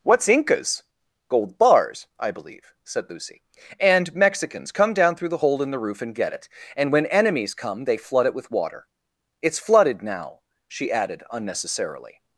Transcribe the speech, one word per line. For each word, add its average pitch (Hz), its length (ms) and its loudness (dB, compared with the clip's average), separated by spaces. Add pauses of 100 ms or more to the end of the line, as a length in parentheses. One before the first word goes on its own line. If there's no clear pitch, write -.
'What's 240 240 4
incas?' - 540 2 (480)
'Gold 104 300 0
bars, 123 480 4 (100)
I 110 140 -4
believe,' 82 420 -18 (100)
said - 240 -6
Lucy; - 360 -16 (360)
'and 185 360 2
Mexicans 196 560 0
come 214 240 2
down 175 200 4
through 170 140 -6
the 160 160 -2
hole 143 180 2
in 139 100 -2
the 135 80 -6
roof 104 220 -6
and 113 140 -10
get 98 160 -2
it, - 160 -14 (300)
and 143 160 0
when 151 140 2
enemies 175 460 0
come 110 300 -10
they 123 140 0
flood 127 280 0
it 127 80 0
with - 160 -12
water. 85 380 -6 (540)
It's 156 180 -4
flooded 170 420 4
now,' 95 380 -10 (300)
she - 220 -8
added 95 420 -4
unnecessarily. 90 880 -10 (160)